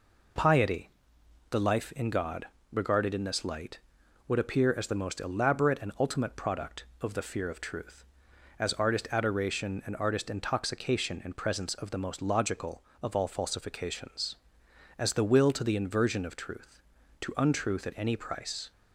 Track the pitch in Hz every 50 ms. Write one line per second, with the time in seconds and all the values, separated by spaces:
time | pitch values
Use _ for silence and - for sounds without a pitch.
0 | _ _ _ _ _ _ _ - - 156 160 139 110 95 90 87 - - _ _
1 | _ _ _ _ _ - - - _ _ - 110 101 101 104 113 - - - -
2 | 117 113 104 98 85 80 87 87 - - _ _ _ _ - 110 98 - 101 104
3 | 104 101 98 98 98 95 90 - - 95 80 78 85 - - - _ _ _ _
4 | _ _ _ _ _ - 123 120 120 - - 135 127 131 123 - 110 - 107 101
5 | 95 87 - - 95 92 90 101 120 135 139 135 143 147 139 - 110 101 - -
6 | 131 139 - 143 120 104 - - - 110 95 87 - - - - - - - -
7 | - 107 101 101 - - - 104 92 87 82 - - - - 85 - - - -
8 | - - _ - _ - - - - - - - 110 101 - - 107 113 113 104
9 | - - 117 117 110 110 98 98 98 98 - - 110 101 95 98 - - 104 -
10 | 107 107 107 101 - - 110 98 - - - 127 - - - - - - 127 113
11 | - - 87 85 - 90 90 - - 107 95 95 92 87 - - - 101 - 95
12 | 95 92 87 - 95 98 101 110 113 - 95 - - 85 - - _ _ - _
13 | - 113 - 101 95 90 - - 92 - - 90 - - - - 92 87 - -
14 | - - _ - - - - _ _ _ _ _ _ _ _ - - - - -
15 | 120 107 - 120 107 104 123 135 139 143 135 - 123 113 107 101 98 92 101 110
16 | 117 113 - 107 90 82 - - - - 85 - - - - - _ _ _ _
17 | _ _ - _ - - - - 135 151 139 - - 107 98 92 - 90 87 -
18 | 107 113 117 104 - - - - - - - - - - _ _ _ _